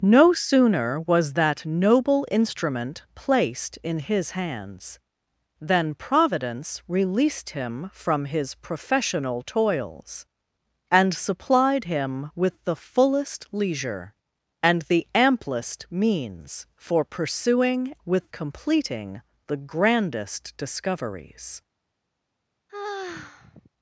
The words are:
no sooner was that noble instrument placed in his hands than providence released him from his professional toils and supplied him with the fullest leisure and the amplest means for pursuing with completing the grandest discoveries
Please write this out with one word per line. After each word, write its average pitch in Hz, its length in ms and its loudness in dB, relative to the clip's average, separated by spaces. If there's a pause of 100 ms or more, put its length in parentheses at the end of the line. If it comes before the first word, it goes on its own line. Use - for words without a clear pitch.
no 262 320 8
sooner 180 640 2
was 165 340 2
that 156 300 2
noble 233 680 2
instrument 147 720 -2 (100)
placed 185 720 -2
in 165 160 -4
his 190 320 -4
hands 113 680 -10 (640)
than 160 320 0
providence 156 960 -2
released 190 640 -2
him 131 420 -6
from 147 320 -2
his 139 300 -4
professional 147 880 -4
toils 143 840 -4 (640)
and 185 240 6
supplied 262 680 0
him 139 500 -4
with 180 300 -2
the 170 120 -2
fullest 277 760 0
leisure 131 600 -4 (480)
and 170 200 4
the 170 320 0
amplest 226 760 0
means 151 760 -2 (100)
for 165 280 0
pursuing 254 1000 0
with 180 300 -2
completing 143 920 -4 (260)
the 147 80 -2
grandest 156 1000 -2
discoveries - 1040 -8 (2250)